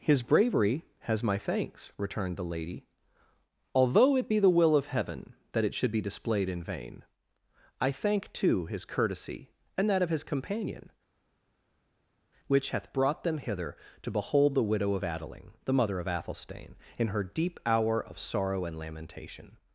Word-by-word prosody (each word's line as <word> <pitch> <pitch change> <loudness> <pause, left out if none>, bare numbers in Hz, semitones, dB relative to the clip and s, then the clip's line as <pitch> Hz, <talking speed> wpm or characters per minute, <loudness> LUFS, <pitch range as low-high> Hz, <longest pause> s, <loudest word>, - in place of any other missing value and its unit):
"His 145 -5 +4
bravery 135 - +4 0.2
has 110 -2 -1
my 100 -4 +1
thanks," 100 - -4
returned 100 -2 -3
the 85 -1 -5
lady; 85 +1 -6 0.9
"although 130 - +7
it 255 -4 0
be 215 0 +4
the 190 -3 +7
will 165 -2 +6
of 145 -2 +4
Heaven - - -4 0.2
that - - +2
it - - -2
should 125 - 0
be 110 -1 -1
displayed 100 -1 -1
in 90 -2 -4
vain. - - -8 0.8
I 130 - +4
thank, 205 +8 -1
too, 90 - +1
his - - -5
courtesy, - - -3 0.3
and 200 +3 +2
that 190 -2 +3
of 170 - -1
his 160 -3 0
companion, 200 +10 -5 1.5
which 140 -1 +3
hath - - -5
brought 135 +3 +1
them 160 -3 0
hither 90 - -5 0.3
to - - -4
behold 140 +7 +3
the 135 - +3
widow 105 -2 +1
of 95 0 -2
Adeling, 80 -2 -7
the 130 - +1
mother 110 -8 +2
of 90 - -5
Athelstane, 85 -2 -6 0.2
in 115 - +2
her 105 -1 -1
deep 160 - -3
hour 115 0 +2
of - - -13
sorrow 95 -3 -1
and 80 -1 -7
lamentation. 80 0 -11
115 Hz, 165 wpm, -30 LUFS, 95-150 Hz, 1.5 s, although